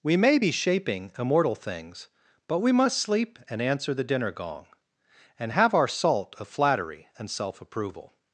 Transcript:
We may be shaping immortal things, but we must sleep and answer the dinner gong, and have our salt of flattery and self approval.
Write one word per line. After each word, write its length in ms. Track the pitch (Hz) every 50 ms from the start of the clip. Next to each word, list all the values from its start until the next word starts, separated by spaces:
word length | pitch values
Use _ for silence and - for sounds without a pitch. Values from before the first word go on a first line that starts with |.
| -
We 140 | 151 165
may 220 | 185 214 262 302
be 140 | 285 226 170
shaping 600 | - - - 185 180 190 190 - 101 92 92 98 _ -
immortal 360 | 123 127 143 165 165 131 107
things, 520 | - - 107 92 82 80 82 87 - - _ _ _ _ _ _ _ _
but 120 | - 156 175
we 120 | 214 254
must 280 | 254 247 262 254 - -
sleep 380 | - - 208 214 233 226 _ - - -
and 100 | 120 107
answer 360 | 120 127 143 139 - - 139
the 80 | 131 127
dinner 260 | 117 139 127 120 101
gong, 380 | 82 - 90 85 76 71 - _ - _ _ _ _ _ _ _ _ _ - _ _ _
and 120 | 120 113
have 240 | 113 170 220 233 220
our 140 | 175 139
salt 480 | 120 - - - 165 139 104 92 _ -
of 120 | - 104 -
flattery 580 | - - 143 143 135 107 87 80 76 76 - _ _
and 140 | - 110 101
self 300 | - - 107 98 - -
approval. 500 | 92 _ - 110 104 98 85 82 - - _ _ _ _